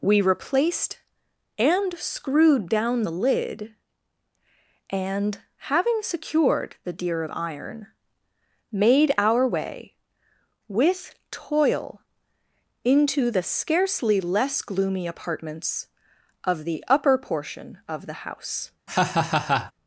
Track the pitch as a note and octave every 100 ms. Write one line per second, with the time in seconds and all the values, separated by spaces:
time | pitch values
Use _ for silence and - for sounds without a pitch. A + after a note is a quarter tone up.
0 | F#3+ G#3 F#3+ F#3 - C4+ D#4+ F4 - -
1 | _ _ _ _ _ - A#3+ F#4 G4 F4
2 | - - - C#4+ D#4+ C4+ F3 G#3+ A#3 B3
3 | G3+ E3+ B3 G#3+ - - A3 _ _ _
4 | _ _ _ _ _ _ _ _ _ G3
5 | F#3+ G3 G#3 G3+ _ _ - D4 G4+ A4+
6 | - E4 - D#4 C#4+ C3+ - - - E3+
7 | F3+ E3 D#3+ - E3+ C#3+ G2 A3+ G#3 _
8 | _ _ _ _ _ _ _ G3 G#3 C#4
9 | D4+ A#3 G#3 A#3 B3+ E3+ D3 - - _
10 | _ _ _ _ _ _ _ G3 D4+ F#4
11 | - _ _ - - D4 C#4+ D3+ - -
12 | _ _ _ _ _ _ _ _ A#3+ C#4
13 | C#4+ - A#3+ G#3 - - - D#4+ F#4+ -
14 | A3+ G3+ F3 G3 C4+ - - F#3+ F#3+ F#3+
15 | E3+ - - D#3+ D#3+ D#3+ - - - _
16 | _ _ _ _ - E3+ D#3 E3 - F#3+
17 | - C4 - D#3 D3 - C#3 - - D#3
18 | F3+ D3+ - - - - - _ - -
19 | E3 E3+ D#3+ D3+ - C3 F#2+ _